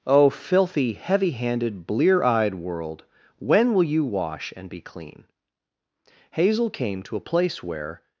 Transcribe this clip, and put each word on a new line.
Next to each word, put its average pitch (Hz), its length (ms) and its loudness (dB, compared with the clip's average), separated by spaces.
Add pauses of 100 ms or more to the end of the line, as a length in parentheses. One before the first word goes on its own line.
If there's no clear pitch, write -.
Oh, 143 260 6
filthy, 160 640 0
heavy 190 380 0
handed, 117 540 -4
blear 165 380 2
eyed 113 320 2
world, 82 480 -8 (340)
when 208 360 2
will 190 100 4
you 156 200 0
wash 92 520 -4
and 92 140 -14
be 90 120 -10
clean? - 440 -16 (1040)
Hazel 214 380 2
came 98 340 -4
to - 120 -8
a 101 140 -8
place 175 320 -2
where 80 400 -8 (180)